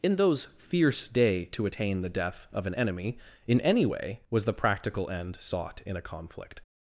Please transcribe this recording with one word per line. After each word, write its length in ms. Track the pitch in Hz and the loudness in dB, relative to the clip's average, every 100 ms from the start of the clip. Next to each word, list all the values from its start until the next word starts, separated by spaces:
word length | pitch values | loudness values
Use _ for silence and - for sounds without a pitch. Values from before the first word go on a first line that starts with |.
In 120 | 180 | 2
those 300 | 190 196 143 | 4 4 4
fierce 640 | - - - 175 156 120 - | -2 -12 -2 4 4 4 0
day 380 | 123 117 92 | 4 4 4
to 220 | 87 - | -4 -2
attain 360 | 104 - 104 95 | -4 -2 -2 0
the 80 | 90 | -2
death 380 | 92 90 - - | -2 -4 -6 -8
of 120 | 101 | -6
an 100 | 92 | -4
enemy, 440 | 90 113 87 101 120 - - - | -2 -2 -2 -6 -6 -16 -14 2
in 140 | 120 | 4
any 260 | 165 233 | 4 4
way, 380 | 135 67 65 110 _ | 2 0 -6 -10 _
was 160 | 113 | 0
the 80 | 104 | 0
practical 560 | 101 113 98 - 98 92 | 0 0 0 -4 -4 -6
end 280 | 90 90 87 | -6 -8 -8
sought 420 | - 90 82 - | -4 -4 -6 -10
in 140 | - 92 | -10 -10
a 60 | |
conflict. 600 | - 80 82 - - - - _ | -8 -12 -12 -14 -16 -18 -20 _